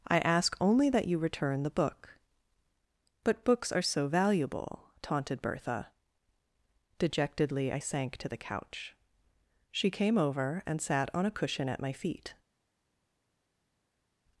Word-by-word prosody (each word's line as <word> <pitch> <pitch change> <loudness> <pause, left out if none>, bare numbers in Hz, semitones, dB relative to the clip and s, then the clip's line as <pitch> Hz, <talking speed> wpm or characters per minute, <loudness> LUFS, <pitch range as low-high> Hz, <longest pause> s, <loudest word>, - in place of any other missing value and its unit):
I 170 - +5
ask 170 +1 +3
only 235 +10 +6
that 230 -8 +2
you 175 -2 +1
return 145 -4 -1
the 150 - -1
book." - - -2 1.1
"But 225 -1 +1
books 245 -1 +3
are 180 - +1
so 150 -5 +2
valuable," 180 -3 0
taunted - - -3
Bertha. - - -5 1.1
Dejectedly 145 -4 0
I 135 - -2
sank 135 -2 -4
to - - -7
the - - -7
couch. - - -9 0.8
She 200 - +2
came 210 +3 +2
over 140 +2 0
and 155 0 -3
sat 135 -4 0
on 175 +2 +1
a 210 - +1
cushion 145 -7 -2
at 125 - -5
my 135 -1 -3
feet. 135 - -7
160 Hz, 135 wpm, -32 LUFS, 140-190 Hz, 1.1 s, only